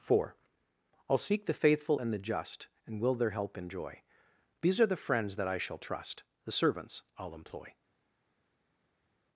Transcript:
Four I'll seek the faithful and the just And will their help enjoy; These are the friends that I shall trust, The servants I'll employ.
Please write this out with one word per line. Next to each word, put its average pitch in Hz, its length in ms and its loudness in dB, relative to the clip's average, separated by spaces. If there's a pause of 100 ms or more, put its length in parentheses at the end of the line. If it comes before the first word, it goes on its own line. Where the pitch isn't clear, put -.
Four 92 340 2 (720)
I'll 135 100 4
seek 214 280 0
the 156 160 -2
faithful 151 380 4
and 117 160 -2
the 104 60 -2
just 95 500 -6 (180)
And 107 140 -6
will 127 140 2
their 117 160 2
help 101 260 -4
enjoy; 90 460 -8 (580)
These 190 180 4
are 226 80 8
the 180 100 -2
friends 107 380 0
that 98 140 0
I 92 80 0
shall 85 220 -4
trust, - 440 -8 (220)
The 113 80 -6
servants 110 520 0 (140)
I'll 87 180 -8
employ. - 420 -12 (1600)